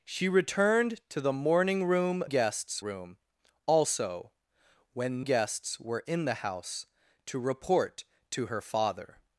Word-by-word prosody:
She 185 - -1
returned 210 +5 +4
to 150 - -4
the 140 -1 +2
morning 180 +7 +3
room 180 0 +2
guests 110 -6 0
room 95 -3 -9 0.5
also 150 - +2 0.6
when 125 +1 -3
guests 130 -5 0
were 115 0 -5
in 165 0 -2
the 120 -3 0
house 90 -5 -6 0.4
to 135 - -5
report 135 +8 0 0.3
to - - -2
her - - -4
father. 110 -1 -3
140 Hz, 130 wpm, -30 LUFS, 115-180 Hz, 0.6 s, returned